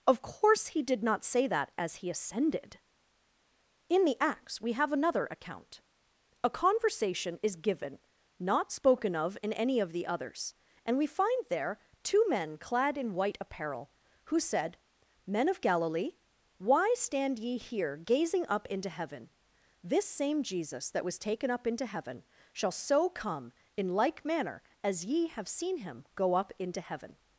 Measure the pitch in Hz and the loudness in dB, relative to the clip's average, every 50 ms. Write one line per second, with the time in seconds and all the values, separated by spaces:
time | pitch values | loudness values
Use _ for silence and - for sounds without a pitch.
0 | _ - 262 - - - - - - 427 440 415 - - - 320 254 - 262 208 | _ 4 4 4 0 -16 -2 4 6 6 6 6 2 0 -2 -2 0 0 0 0
1 | 208 226 214 - - - - 247 269 247 196 147 139 - _ - 170 165 - - | 2 0 0 2 0 2 2 4 2 4 2 0 0 -2 _ -4 -2 -2 -2 -2
2 | - 180 165 - - - - 220 294 320 - - - - - - _ _ _ _ | -2 -4 -4 -2 -4 -2 0 2 2 2 0 -2 -6 -10 -20 -20 _ _ _ _
3 | _ _ _ _ _ _ _ _ _ _ _ _ _ _ _ _ _ _ 339 381 | _ _ _ _ _ _ _ _ _ _ _ _ _ _ _ _ _ _ 4 4
4 | 381 302 247 - 285 311 214 - _ - - - 208 240 220 240 302 285 294 277 | 4 4 4 2 0 0 0 -4 _ -10 -10 -4 -4 -4 0 0 0 0 2 2
5 | 302 339 - 208 147 - 170 _ - 180 156 87 - _ - - _ _ _ _ | 2 2 2 0 -2 -2 -6 _ -10 -12 -12 -14 -14 _ -20 -20 _ _ _ _
6 | _ _ _ _ _ _ _ _ - 247 - - 330 370 415 453 - 427 - - | _ _ _ _ _ _ _ _ -2 -2 0 4 4 4 4 6 2 2 2 2
7 | 220 190 180 - - 180 170 - - 214 185 165 156 208 185 - 143 139 135 - | 0 0 -2 -2 -4 -6 -6 -2 -2 -4 -4 0 -2 -2 -2 0 -4 -10 -10 -12
8 | _ _ _ _ _ _ _ _ 180 185 214 294 392 - - - - - 254 - | _ _ _ _ _ _ _ _ -2 0 2 0 2 0 -4 2 4 4 4 4
9 | - 196 175 160 156 180 196 - - 208 226 - 226 254 269 240 202 165 165 175 | 2 -2 0 0 -2 -2 -4 -4 -6 -4 -2 0 0 0 2 0 0 0 -2 -4
10 | - - 175 165 127 120 - - - - - _ _ _ _ _ _ - 240 269 | -4 -2 -4 -4 -6 -8 -8 -8 -8 -8 -8 _ _ _ _ _ _ -2 0 0
11 | 302 294 - - 381 453 508 508 - _ 180 156 135 165 214 _ _ _ _ _ | 0 0 0 0 2 2 2 -2 -2 _ -2 -2 -2 -4 -6 _ _ _ _ _
12 | _ - - 415 466 415 285 196 160 156 156 151 - - 240 240 269 294 285 294 | _ 2 4 4 6 6 2 0 0 -4 -8 -12 -6 -2 0 0 2 0 0 -2
13 | 254 226 185 175 190 208 - - 190 _ - - 156 151 135 120 131 _ _ _ | -4 -4 -2 0 0 -2 -2 -6 -12 _ -8 -6 -6 -6 -4 -6 -8 _ _ _
14 | _ _ _ _ _ - 302 330 - - 202 175 151 175 - _ _ _ _ _ | _ _ _ _ _ 0 0 2 2 2 2 0 0 -2 -8 _ _ _ _ _
15 | _ _ _ _ _ - 196 208 262 349 370 - - 220 180 170 165 160 156 165 | _ _ _ _ _ -2 0 2 2 2 0 2 2 2 2 4 2 0 0 -2
16 | 214 339 - _ _ _ _ _ _ _ _ _ 185 208 269 320 370 453 494 - | -4 -4 -8 _ _ _ _ _ _ _ _ _ 2 4 4 4 4 2 2 0
17 | - - - 269 269 269 269 220 214 240 247 233 - - 247 208 175 143 139 151 | 0 -2 0 0 0 0 -2 -2 -4 -4 -4 -4 -6 -4 -2 -2 -2 -2 -4 -8
18 | 165 - 233 285 339 330 - 359 339 - 202 208 - - 202 190 180 196 156 160 | 0 2 2 4 4 2 0 -2 0 0 -2 -4 -2 -4 -6 -4 -4 -6 -6 -6
19 | 170 139 147 127 113 - _ _ _ _ _ _ _ _ _ _ - 175 262 370 | -6 -6 -8 -14 -14 -18 _ _ _ _ _ _ _ _ _ _ -4 2 2 2
20 | 403 - - - 277 285 302 302 247 - 190 175 160 - 143 127 - - - 180 | 4 2 0 0 0 0 0 0 -2 -2 -4 -4 -4 -4 -6 -6 -6 -4 -4 -2
21 | - 180 170 - - 214 214 - - 247 247 247 - 233 233 226 269 214 - 175 | -2 -2 -6 -4 -4 -4 -4 -2 -2 -2 -2 -2 -2 -4 -4 -2 -6 -6 -6 -8
22 | - 127 127 107 - _ _ _ - _ _ - - 185 - - - - 285 294 | -8 -8 -14 -14 -16 _ _ _ -20 _ _ -2 -2 0 0 0 2 4 4 4
23 | 339 370 - - - 214 165 143 123 120 _ _ _ _ _ - 190 185 180 196 | 4 2 -2 -4 -6 -4 -4 -6 -8 -12 _ _ _ _ _ -4 -2 0 2 2
24 | 233 330 320 - _ 294 330 330 220 151 101 - _ _ _ _ - 202 190 165 | 2 2 0 -4 _ -2 -2 -2 -2 -4 -6 -10 _ _ _ _ -2 -2 -2 -2
25 | 170 208 285 339 339 320 - 233 190 - - - 330 370 381 302 202 175 123 117 | -4 -2 0 0 0 -2 -4 -8 -8 -6 -4 -4 -2 -4 -4 -4 -6 -10 -12 -14
26 | - _ _ - 190 185 180 180 202 - - _ 190 180 180 196 170 - 165 - | -16 _ _ 0 0 2 2 2 0 -2 -8 _ -8 -6 -6 -8 -8 -8 -10 -10
27 | - - - _ _ _ _ | -10 -16 -20 _ _ _ _